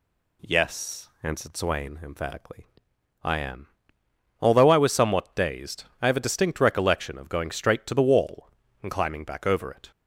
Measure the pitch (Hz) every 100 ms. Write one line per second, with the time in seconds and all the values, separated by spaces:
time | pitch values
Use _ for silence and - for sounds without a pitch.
0 | _ _ _ _ - 82 80 - - -
1 | - _ 80 78 90 - 85 73 69 76
2 | 73 69 71 - - - _ _ _ _
3 | _ _ - 78 67 64 - _ _ _
4 | _ _ _ _ 113 117 139 160 143 -
5 | 113 95 - - 87 64 69 - - _
6 | 123 131 120 - 185 - 123 - 95 85
7 | - 67 69 87 82 - - 113 - 123
8 | 131 127 - - _ _ _ _ 101 -
9 | 80 76 78 69 98 92 69 - - _